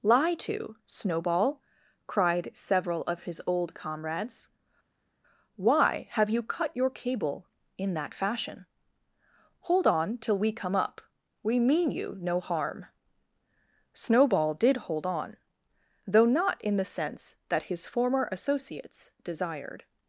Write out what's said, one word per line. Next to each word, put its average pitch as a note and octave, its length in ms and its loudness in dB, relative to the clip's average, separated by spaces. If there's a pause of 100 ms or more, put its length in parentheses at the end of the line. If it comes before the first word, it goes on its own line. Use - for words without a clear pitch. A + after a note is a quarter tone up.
"Lie C4+ 320 6
to, - 420 -4 (100)
Snowball!" F3 720 0 (460)
cried F3 500 0
several F3 460 0
of - 200 -4
his E3+ 220 -6
old F3+ 300 0
comrades. D#3+ 760 -6 (1080)
"Why A#3+ 540 2
have G#3+ 180 2
you A3+ 140 0
cut - 340 -4
your B3+ 140 0
cable A3 560 -4 (320)
in F#3+ 160 -2
that D3+ 180 -4
fashion? G3 540 -4 (960)
Hold F4 260 2
on F3+ 320 2
till G#3 180 0
we G#3+ 160 0
come G3 240 -4
up. - 240 -2 (420)
We A#3+ 160 0
mean C#4 320 4
you D#3+ 300 -4
no F3 200 0
harm!" D#3+ 460 -4 (1080)
Snowball A3 580 4
did B3+ 240 4
hold D#3 300 -4
on; D3+ 320 -4 (680)
though A3 200 6
not D4 360 2
in G#3 140 0
the F#3+ 80 2
sense - 520 -6 (120)
that D#3+ 160 0
his F3 220 -4
former B3 440 0
associates - 840 -4 (100)
desired. E3 640 -6 (240)